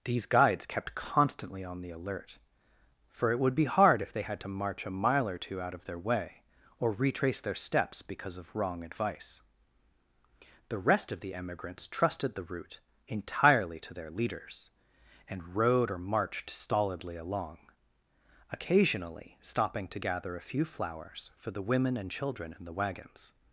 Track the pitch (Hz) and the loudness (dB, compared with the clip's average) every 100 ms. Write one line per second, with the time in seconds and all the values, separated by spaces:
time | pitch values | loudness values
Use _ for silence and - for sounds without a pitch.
0 | - 120 - 120 135 90 - - - - | 0 -2 4 6 6 4 -2 -4 -4 -10
1 | - - 143 - 92 95 92 90 90 82 | 2 4 4 2 -6 -8 -8 -8 -8 -8
2 | 92 95 - - _ _ _ _ _ _ | -6 -6 -8 -20 _ _ _ _ _ _
3 | _ - 117 120 131 131 143 - 196 117 | _ 0 2 4 4 4 2 8 8 8
4 | 101 110 101 101 98 98 101 92 101 95 | 0 -4 -4 -6 -6 -2 -2 -4 -6 0
5 | 110 139 113 90 - 95 90 90 - 87 | 2 2 0 -4 -6 -6 -6 -8 -8 -6
6 | 98 117 82 - _ _ _ _ 117 101 | 0 0 -2 -12 _ _ _ _ -2 2
7 | 135 - 135 - 107 92 - 151 - - | 0 2 -2 0 -4 -2 2 2 0 -4
8 | - 95 98 90 85 107 95 87 82 - | -8 -8 -8 -8 -6 -2 -2 -2 -10 -4
9 | 107 82 - - _ _ _ _ _ _ | -4 -4 -10 -10 _ _ _ _ _ _
10 | _ _ _ _ - - _ 104 98 - | _ _ _ _ -20 -20 _ -2 2 2
11 | - 92 98 92 90 87 87 92 - - | 2 -4 -6 -6 -8 -8 -8 -4 -4 2
12 | 165 - 131 98 85 87 - - _ _ | 2 2 -2 -2 -8 -8 -10 -18 _ _
13 | - 110 - - 147 127 90 82 - 90 | -8 -8 -4 6 8 8 2 -6 -10 -10
14 | 80 87 117 82 - - - _ _ _ | -8 -2 -2 -2 -10 -12 -12 _ _ _
15 | _ - - 95 85 95 117 127 120 87 | _ -20 -10 -10 -4 2 4 6 2 -2
16 | 92 107 95 - - - - 107 101 87 | 0 0 0 -6 -4 -4 2 2 2 -2
17 | 87 85 82 98 80 82 - _ _ _ | -6 -6 -4 -4 -4 -10 -20 _ _ _
18 | _ _ _ - _ - - 185 185 101 | _ _ _ -20 _ -12 2 4 6 2
19 | 85 80 - _ - - 104 113 92 101 | -6 -12 -16 _ -2 0 0 -2 -6 -4
20 | 98 90 92 87 - 131 160 - 87 80 | -2 -2 -4 -8 -4 -2 -2 -2 -6 -6
21 | 80 - - _ - 101 98 127 127 123 | -12 -10 -12 _ -8 -6 0 2 2 -2
22 | 95 - 139 127 82 82 85 85 101 92 | -4 -4 -4 -4 -10 -10 -8 -2 -2 -4
23 | - - - _ _ | -14 -18 -18 _ _